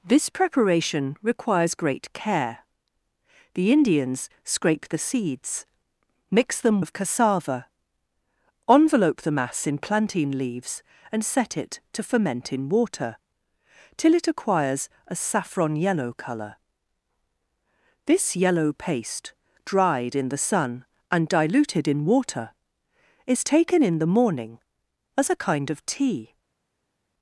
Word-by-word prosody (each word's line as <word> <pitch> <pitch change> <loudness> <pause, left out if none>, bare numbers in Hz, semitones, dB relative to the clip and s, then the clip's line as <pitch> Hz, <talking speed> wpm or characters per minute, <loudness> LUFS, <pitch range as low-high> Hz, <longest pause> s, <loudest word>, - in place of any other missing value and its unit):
This 265 - +4
preparation 170 - +1
requires 210 -7 +1
great 145 -6 -4
care. 210 -1 -3 0.9
The 195 +7 +3
Indians 145 - +2 0.2
scrape 160 -3 0
the 165 - -2
seeds, 165 - -3 0.7
mix 235 +6 +2
them 215 -5 +3
of 165 -3 -4
cassava, 185 - 0 1.0
envelope 275 - +6
the 160 - -1
mass 125 +1 -2
in 145 -1 -1
plantain 180 -7 -1
leaves, 125 -2 -6 0.3
and 220 0 -2
set 245 -1 0
it - - -7
to 225 - -6
ferment 195 - -1
in 135 +1 -4
water, 225 +2 -1 0.8
till 325 +1 +6
it 340 -1 +1
acquires 155 - -1 0.2
a 175 - -6
saffron 180 -6 -1
yellow 155 -8 -1
colour. 110 -6 -10 1.5
This 340 - +3
yellow 175 -5 +3
paste 140 - -6 0.3
dried 165 -11 +1
in 135 -2 -1
the 140 +1 -2
sun, 125 0 -1 0.3
and 170 -2 +2
diluted 165 - +2
in 145 +1 0
water, 245 +7 +1 0.8
is 255 -1 +2
taken 335 +2 +4
in 170 -9 +1
the 160 +4 +1
morning 130 - +1 0.6
as 275 +4 +3
a 365 - -1
kind 155 -5 -1
of 150 - -8
tea. 255 - -3
175 Hz, 120 wpm, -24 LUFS, 140-230 Hz, 1.5 s, envelope